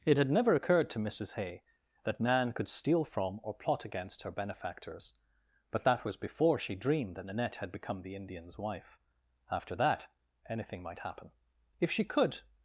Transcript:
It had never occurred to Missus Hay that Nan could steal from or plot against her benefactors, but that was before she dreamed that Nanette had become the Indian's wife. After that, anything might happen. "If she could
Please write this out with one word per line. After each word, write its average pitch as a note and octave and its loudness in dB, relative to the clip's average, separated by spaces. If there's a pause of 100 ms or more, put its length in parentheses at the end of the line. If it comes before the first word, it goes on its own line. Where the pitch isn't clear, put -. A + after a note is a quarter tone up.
It D3 8
had C3+ 4
never G#3 6
occurred E3 4
to - -2
Missus G#2+ -2
Hay F#2 -6 (420)
that A2 -2
Nan B2 4
could - -2
steal D#3+ 2
from G2 -2
or G#2+ -6
plot - -2
against G2 -6
her G2 -6
benefactors, F2+ -8 (560)
but - -2
that B2 4
was A2+ -2
before D3+ 2
she - -4
dreamed A#2+ 0
that F#2 -8
Nanette A2+ -2
had F#2 -6
become G2+ -6
the F#2+ -8
Indian's F2+ -10
wife. G2+ -8 (520)
After F#2 -4
that, B2 0 (420)
anything G#2 -6
might F2 -10
happen. - -10 (480)
"If E3+ 2
she - 2
could - 2 (220)